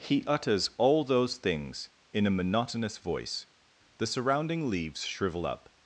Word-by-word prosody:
(He 140 -1 +2
utters 145 -10 +2
all 150 +4 +6
those 125 -2 +2
things 70 - -3 0.2
in 105 - +2
a 100 - +4
monotonous 110 +4 0
voice. - - -4 0.5
The 115 - 0
surrounding 140 +6 +1
leaves 85 - -3
shrivel 85 -3 -2
up. - - -6
115 Hz, 145 wpm, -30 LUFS, 95-135 Hz, 0.5 s, all